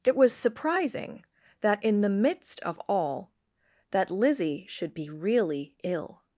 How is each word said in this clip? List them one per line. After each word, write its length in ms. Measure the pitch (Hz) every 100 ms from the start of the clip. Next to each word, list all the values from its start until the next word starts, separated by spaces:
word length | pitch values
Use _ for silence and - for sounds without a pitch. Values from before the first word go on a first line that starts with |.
It 120 | -
was 180 | 262 254
surprising 880 | - 233 220 311 359 311 - - - _ _ _ _
that 220 | 214 208
in 180 | 220 208
the 80 | 202
midst 500 | 196 254 370 - -
of 180 | - 165 -
all 440 | 202 151 131 - _ _ _ _ _ _
that 180 | 196 185
Lizzie 560 | 185 254 277 160 147 185
should 260 | - 165
be 160 | 165 147
really 680 | 156 185 240 175 143 143 _
ill. 400 | 180 175 - - _